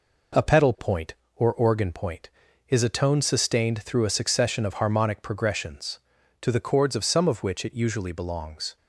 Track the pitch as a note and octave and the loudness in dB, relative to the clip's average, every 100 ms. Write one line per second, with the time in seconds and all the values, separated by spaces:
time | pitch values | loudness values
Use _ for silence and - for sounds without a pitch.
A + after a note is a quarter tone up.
0 | _ _ _ B2+ - D3+ C#3+ A2 - F2+ | _ _ _ 0 4 6 6 2 -2 -4
1 | D#2+ - _ - A#2 - A2+ A2 F#2+ - | -4 -14 _ 0 0 2 2 2 -2 -4
2 | F#2 D#2+ - _ _ _ _ B2 A#2 - | -8 -10 -16 _ _ _ _ 0 2 0
3 | C#3 D3 - B2+ - A#2 A2+ A2 - B2 | 0 2 0 0 0 0 0 -2 -2 0
4 | A2 - A#2 - A#2+ - G#2 - G#2+ G#2+ | 0 0 0 0 0 0 -4 0 0 2
5 | A2 G#2 - G#2 A2 G2 F2 C#2+ - - | 0 -2 -8 -2 -2 -2 -8 -12 -12 -14
6 | _ _ _ _ - A2+ - C#3 C#3 A#2+ | _ _ _ _ -2 -2 2 2 2 0
7 | - D#3+ F3 A#2 G2+ F2+ A2+ A#2 A#2 G#2+ | 0 2 2 0 -4 -4 -8 -2 -2 -2
8 | F#2 E2+ F2 E2+ D#2 D#2 - - | -6 -6 -6 -6 -10 -10 -10 -10